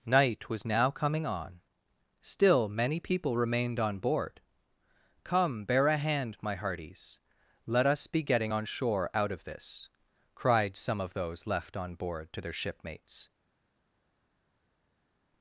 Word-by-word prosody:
Night 125 -2 +4
was 110 -3 -3
now 115 +3 +4
coming 150 +2 -1
on; 90 -4 -6 0.6
still 155 - +5
many 120 +10 0
people 170 -9 -1
remained 120 0 +1
on 105 -3 0
board. - - -1 0.8
"Come, 170 - +1
bear 130 +4 +5
a 155 0 +5
hand, 145 -7 -1
my 105 -1 -2
hearties; 90 -5 -7 0.5
let 125 +3 +4
us 145 +1 +3
be 160 -2 0
getting 115 -6 +2
on 110 0 -1
shore 110 -4 -1
out 105 -1 +1
of 95 - -8
this," - - -7 0.5
cried 110 -5 +3
some 105 -3 +1
of 90 -1 -6
those 85 -3 -4
left - - -3
on 90 -1 -6
board 85 -2 -6
to - - -7
their - - -7
shipmates. - - -6
115 Hz, 140 wpm, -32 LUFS, 100-135 Hz, 0.8 s, still